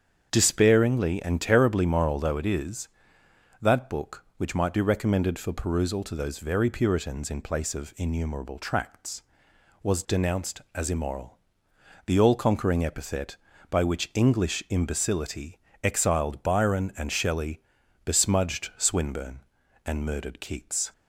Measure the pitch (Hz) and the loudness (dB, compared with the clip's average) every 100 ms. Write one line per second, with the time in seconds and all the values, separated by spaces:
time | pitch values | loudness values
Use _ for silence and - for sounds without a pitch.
0 | _ _ _ 117 - - 107 113 117 127 | _ _ _ 2 2 6 6 8 6 2
1 | 85 90 87 87 - 113 127 104 90 82 | 0 0 0 -2 4 6 6 4 2 4
2 | 80 71 80 73 92 92 73 110 - _ | 2 0 0 0 0 -2 -4 -10 -14 _
3 | _ _ _ _ _ _ 107 123 123 78 | _ _ _ _ _ _ 2 2 0 -6
4 | - - _ _ 87 87 87 104 101 104 | -6 -14 _ _ -2 0 0 2 2 2
5 | 107 98 92 85 - 87 95 85 90 98 | 2 2 2 -2 -6 -6 -2 0 0 -2
6 | 98 78 71 71 78 92 120 - 113 90 | -6 -6 -6 -6 -4 0 0 2 2 2
7 | - 67 76 73 - 78 80 76 73 - | -2 -8 -6 -8 -4 -4 -4 -6 -10 -6
8 | 85 82 80 73 65 67 - 113 - _ | -2 -2 -2 -6 -10 -12 -4 -4 -4 _
9 | - - _ _ _ _ _ _ 104 92 | -14 -14 _ _ _ _ _ _ -2 -2
10 | - 92 90 92 90 - - - 82 85 | 0 0 0 -2 -6 -14 -12 -6 -4 -2
11 | 71 67 62 _ _ _ _ _ - - | -4 -6 -12 _ _ _ _ _ -20 -14
12 | - 92 110 120 117 101 95 85 80 - | 0 6 6 4 0 2 2 2 0 -4
13 | - 67 71 - _ - - 90 87 85 | -8 -8 -8 -14 _ -20 -2 0 2 0
14 | - 107 123 113 85 - - 92 78 76 | -2 2 4 4 0 -2 -2 0 0 -2
15 | - 92 73 - 73 - _ _ 98 - | -2 -2 -4 -10 -12 -16 _ _ -2 0
16 | 98 82 73 73 - 95 107 95 95 - | 2 2 0 -4 0 2 2 0 -2 -6
17 | 73 - 92 80 78 80 _ _ _ _ | -6 -2 -2 -2 -4 -8 _ _ _ _
18 | - 85 - 95 90 - - - - 95 | -2 0 2 2 0 -4 -10 -4 -2 0
19 | 73 67 65 64 _ _ _ _ - 76 | -2 -6 -10 -14 _ _ _ _ -6 -4
20 | 73 73 69 - - 73 _ - - _ | -2 -4 -8 -12 -10 -10 _ -6 -6 _